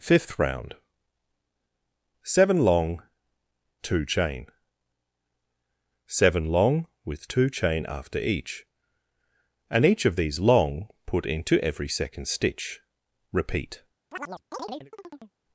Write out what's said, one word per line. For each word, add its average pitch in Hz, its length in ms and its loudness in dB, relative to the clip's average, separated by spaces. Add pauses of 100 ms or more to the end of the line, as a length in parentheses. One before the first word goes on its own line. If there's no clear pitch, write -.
Fifth - 380 2
round 65 360 -4 (1500)
Seven 185 400 4
long, 85 380 2 (800)
two 82 240 -2
chain, 71 400 -4 (1600)
seven 87 400 4
long 113 420 2 (160)
with - 260 -10
two 127 220 0
chain 80 380 -2
after 69 320 -8
each, - 480 -4 (1040)
and 117 120 4
each 202 220 2
of 90 100 4
these 80 220 -2
long 90 480 2 (220)
put 90 180 0
into 80 380 0
every 73 240 -4
second - 400 -6
stitch; - 520 -4 (520)
repeat. - 520 -4 (1700)